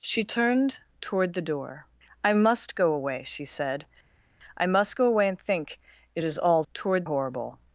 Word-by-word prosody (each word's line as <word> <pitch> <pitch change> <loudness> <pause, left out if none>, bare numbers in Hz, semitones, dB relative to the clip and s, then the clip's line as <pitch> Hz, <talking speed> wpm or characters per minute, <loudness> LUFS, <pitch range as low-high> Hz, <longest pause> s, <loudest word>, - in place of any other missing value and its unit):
She 225 - +2
turned 245 +5 +2 0.2
toward 185 -3 -1
the 180 -2 -4
door. 150 -2 -7 0.4
"I 205 - +5
must 225 +3 +4
go 175 -5 +3
away," 135 -3 -4
she 145 +2 -7
said. 140 0 -2 0.7
"I 175 - +1
must 195 +3 +3
go 255 - +3
away 210 -5 +4
and 185 -1 -5
think. 175 -7 -4 0.4
It 165 0 -3
is 160 -1 -1
all 165 -2 +4
toward 185 -3 -1
horrible." 135 - -5
180 Hz, 170 wpm, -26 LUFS, 150-210 Hz, 0.7 s, I